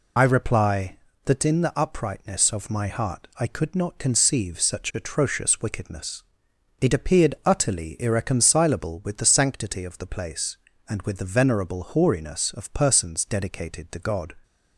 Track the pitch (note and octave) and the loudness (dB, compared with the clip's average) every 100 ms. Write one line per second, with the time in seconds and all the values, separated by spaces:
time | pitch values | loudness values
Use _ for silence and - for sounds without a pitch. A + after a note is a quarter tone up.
0 | _ A#2+ C3 B2+ - A#2 G#2 G2+ F#2+ - | _ 2 4 4 4 4 4 2 -4 -12
1 | _ _ - C3+ D#3 D#3+ E3+ - D3+ - | _ _ 0 2 4 2 2 0 -4 -2
2 | G#2+ G2 - F#2 - G#2 - G#2+ G2+ - | -6 -6 -10 0 0 0 -4 -4 -2 -2
3 | G#2 - - - A2+ - D#3 F#3 F3 - | -4 -6 -16 -6 -6 -2 -4 -2 -4 -2
4 | C3+ A#2 - C#3 F#2 E2 - G#2 - A#2 | 0 2 2 2 -2 -2 -4 -2 -6 -8
5 | - - C3 - - - A2 - - D#2 | -6 0 0 0 -2 -2 -2 -8 -10 -12
6 | - - _ _ _ _ _ _ B2+ C3+ | -12 -14 _ _ _ _ _ _ 0 2
7 | - F#3 D#3 - - F#3+ - F2 D#2+ - | 4 4 4 2 0 2 0 -4 -8 -4
8 | A#2+ A2+ - B2+ A#2 D#3 E3 G#2+ E2 E2+ | 0 0 2 2 4 6 4 2 -4 -8
9 | G2+ G#2 A2 - C#3 - G#2+ G2 F2+ - | -10 0 2 4 2 -2 -8 -6 -10 -10
10 | - - F2 - - - _ _ - G2+ | -8 -8 -8 -8 -10 -10 _ _ -8 -6
11 | G#2+ G2 F#2 G#2 C3 G#2+ F2+ F2+ F2+ D3+ | -4 -6 -2 2 2 2 -2 -6 -2 2
12 | F3 F2+ D#2 - - - - - C#3+ - | 2 2 -6 -6 -6 -6 -8 0 2 2
13 | F2 D#2+ - G2+ F#2 - E2+ - D#2+ E2+ | 0 -8 -4 -4 -4 -8 -10 -10 -14 -8
14 | A2 G2+ D#2 - _ _ _ | -4 -4 -6 -16 _ _ _